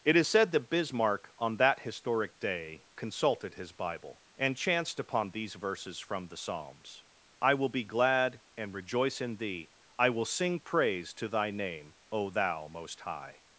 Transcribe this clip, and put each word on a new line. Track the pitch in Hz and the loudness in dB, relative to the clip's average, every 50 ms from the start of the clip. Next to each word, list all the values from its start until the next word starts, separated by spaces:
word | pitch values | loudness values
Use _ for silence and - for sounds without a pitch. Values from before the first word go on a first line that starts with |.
| _ | _
It | 147 156 | 6 6
is | 170 156 | 6 6
said | - - 220 220 180 165 | 8 6 6 6 6 4
that | 151 123 - | 0 2 2
Bismarck, | 165 170 165 - 127 120 113 107 101 98 - - - - | 0 0 0 0 0 2 2 2 2 0 -4 -14 -6 -2
on | 117 113 110 | -2 -2 4
that | 101 127 131 - - | 6 6 6 6 4
historic | - 120 - - - 127 117 113 104 95 - - | -4 -10 -10 -6 -2 0 0 0 0 -2 -4 -6
day, | 117 104 92 85 80 78 80 78 - - - | -4 -2 -2 -4 -6 -10 -12 -14 -18 -20 -12
consulted | - - 113 - - - 156 185 - - 92 - | -10 -8 -8 -4 2 2 2 2 0 -4 -12 -10
his | - 92 87 - | -10 -12 -12 -8
Bible, | - 95 85 85 80 - 69 - _ _ _ _ | -6 -4 -4 -4 -6 -10 -14 -16 _ _ _ _
and | - 135 135 131 | -2 -2 -2 -2
chanced | - - 190 175 170 165 - - | -2 0 0 0 0 0 -4 -6
upon | - 127 - - 113 107 98 | -8 -6 -2 0 0 0 0
these | 85 110 110 101 - | -4 -8 -8 -8 -8
verses | 95 101 98 95 - - 95 85 - | -6 -6 -6 -6 -6 -8 -12 -12 -12
from | - - 104 95 90 82 | -8 -6 -6 -6 -6 -8
the | 85 | -12
Psalms: | - - - 92 82 73 69 65 69 - - - - _ _ _ _ _ _ _ _ | -10 -6 -6 -6 -6 -8 -10 -16 -18 -20 -20 -20 -20 _ _ _ _ _ _ _ _
"I | - 131 139 | 2 2 4
will | 135 135 | 4 2
be | 131 113 131 113 | 0 0 -2 -4
glad | 101 110 117 123 131 131 131 127 131 123 117 _ _ _ | -2 2 4 4 4 6 4 2 0 0 -6 _ _ _
and | - 107 101 95 | -8 -8 -6 -6
rejoice | 98 92 90 120 120 131 135 - - | -10 -8 -2 0 2 2 0 0 -4
in | 131 120 113 | -6 -6 -4
Thee, | 101 113 104 92 85 80 _ _ _ _ _ _ | -4 -6 -6 -6 -6 -10 _ _ _ _ _ _
I | - 123 127 | 2 4 4
will | 120 113 113 | 4 2 -2
sing | - - - 180 180 175 165 | -2 0 0 0 0 0 -2
praise | - - - 165 139 113 98 90 82 - - | -4 0 2 4 4 4 2 0 -4 -8 -8
to | - 117 107 | -8 -6 -2
Thy | 107 110 107 107 | 0 0 0 0
name, | 101 101 101 92 82 76 73 76 78 _ _ _ | -2 -4 -4 -4 -6 -8 -12 -16 -20 _ _ _
O | 110 107 101 98 | -4 -2 -2 0
thou | 90 107 98 90 82 78 78 | 0 0 0 0 0 -4 -6
most | 76 80 82 82 78 - - | -10 -10 -12 -10 -10 -12 -10
High. | - 90 82 71 69 67 69 - _ _ _ | -8 -8 -8 -8 -10 -14 -16 -20 _ _ _